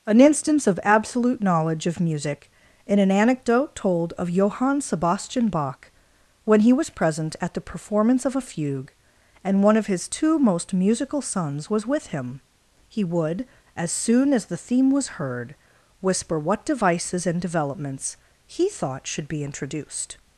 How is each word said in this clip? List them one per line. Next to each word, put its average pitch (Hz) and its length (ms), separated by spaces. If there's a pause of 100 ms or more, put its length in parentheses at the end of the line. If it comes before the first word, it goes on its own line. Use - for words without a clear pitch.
An 220 120
instance 302 460
of 180 180
absolute 220 600
knowledge 160 440
of 170 140
music 151 500 (360)
in 202 120
an 190 140
anecdote 240 640
told 170 420
of 175 120
Johann 208 500
Sebastian 190 680
Bach. 147 420 (560)
When 214 160
he 233 100
was 302 160
present 160 540
at 175 100
the - 80
performance 214 640
of 254 100
a 269 60
fugue 139 520 (520)
and 196 180
one 214 140
of 214 120
his 180 200
two 311 300
most 202 340
musical 226 480
sons 151 500
was 214 160
with 285 220
him, 135 320 (480)
he - 160
would, 170 420 (300)
as 170 160
soon 262 420
as 233 120
the 170 120
theme 262 340
was 277 180
heard, 123 480 (440)
whisper 185 380
what 180 260
devices 185 640
and 170 140
developments 143 760 (300)
he 359 220
thought 139 360
should 156 220
be 151 160
introduced. 143 760 (200)